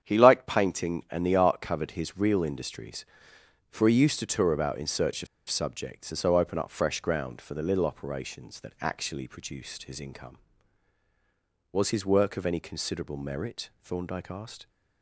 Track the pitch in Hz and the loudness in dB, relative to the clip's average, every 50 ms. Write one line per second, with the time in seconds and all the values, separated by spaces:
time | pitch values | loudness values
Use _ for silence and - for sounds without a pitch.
0 | _ - 104 110 117 127 131 - - - - 113 101 92 85 - - 85 87 82 | _ 0 6 10 12 12 10 10 2 -2 0 2 2 2 0 -4 -4 -4 -4 -6
1 | - _ 69 85 87 90 92 92 92 87 - - - - 87 76 78 - - 87 | -6 _ -4 -2 0 4 4 6 6 4 4 0 -4 -6 -4 -4 -4 -6 -4 -6
2 | 80 - - 90 101 107 104 95 82 76 69 64 - - - - 57 52 - - | -6 -6 -2 0 2 2 2 2 0 -2 -4 -6 -10 -12 -12 -12 -14 -14 -14 -16
3 | - _ - - - - - - _ _ _ _ _ _ - - 110 113 117 123 | -16 _ -20 -20 -20 -20 -20 -20 _ _ _ _ _ _ -2 2 4 4 6 6
4 | 143 151 - - 117 - - - 95 87 78 73 76 73 - - 76 - - - | 4 4 2 -2 -4 -4 0 2 2 2 2 2 0 -2 -2 -4 -6 -6 -2 0
5 | 87 71 - - - - _ _ _ - - - 80 69 64 - - 64 - _ | -2 -2 -2 -6 -12 -12 _ _ _ -8 -4 -4 -4 -6 -6 -8 -12 -12 -12 _
6 | - - 80 - - 90 87 87 87 - - 82 78 - - - 82 76 - - | -14 -10 -8 -2 2 4 4 4 4 2 -2 -6 -6 -6 -2 -2 -2 0 0 -2
7 | - 87 82 78 67 64 60 - - - - 73 78 87 98 95 85 73 71 - | -2 -2 -2 -2 -2 -6 -10 -14 -14 -10 -8 -4 -2 0 2 2 2 0 -2 -6
8 | - 69 71 67 65 - - - 62 57 - - - - _ _ - 82 - - | -10 -8 -8 -8 -8 -10 -12 -14 -16 -18 -18 -16 -16 -18 _ _ -4 -4 -4 -4
9 | - - 80 69 65 - - - - - 76 65 62 - - - - - 65 71 | -8 -8 -6 -8 -8 -10 -12 -14 -12 -12 -12 -12 -12 -14 -14 -14 -14 -14 -12 -12
10 | 71 69 65 - 64 62 - - _ _ _ _ _ _ _ _ _ _ _ _ | -12 -12 -12 -14 -16 -18 -18 -20 _ _ _ _ _ _ _ _ _ _ _ _
11 | _ _ _ _ _ _ _ _ _ _ _ _ _ _ - 95 101 - - 104 | _ _ _ _ _ _ _ _ _ _ _ _ _ _ 0 0 0 2 0 -2
12 | 98 98 98 98 101 98 - 101 90 87 87 82 - - - 80 - - 87 82 | 2 4 4 4 4 4 0 -4 -2 -2 -2 -2 -4 -6 -8 -8 -6 -6 -4 -6
13 | 78 - 76 71 69 69 69 71 92 117 - - - - _ _ _ - 92 90 | -6 -8 -8 -8 -6 -6 -6 -6 -6 -8 -8 -12 -14 -16 _ _ _ -6 -6 -6
14 | 90 87 92 90 87 - 92 98 110 113 - - - _ _ _ _ _ _ _ | -4 -6 -8 -8 -8 -10 -12 -12 -12 -14 -16 -20 -20 _ _ _ _ _ _ _